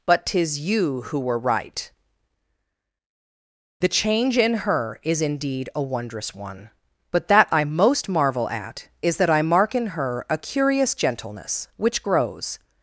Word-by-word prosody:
But 175 0 +4
'tis 165 -6 0
you 160 - -1
who 145 +2 -4
were 125 -3 -1
right. 125 +2 -2 1.9
The 180 - +4
change 220 +7 +2
in 230 -1 +4
her 195 - -2
is 160 0 0
indeed 140 -4 -3
a 150 - -2
wondrous 120 -6 -6
one, 100 +1 -13 0.4
but 175 - 0
that 210 +1 +8
I 155 -2 +4
most 190 - +2
marvel 140 -10 +1
at - - -8
is 170 -1 0
that 185 -3 +3
I 155 -1 +5
mark 180 +7 +3
in 245 -3 -1
her 135 -9 -4
a 155 - +1
curious 270 - +1
gentleness, 110 - -3
which - - 0
grows. - - -1
155 Hz, 150 wpm, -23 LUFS, 130-205 Hz, 1.9 s, that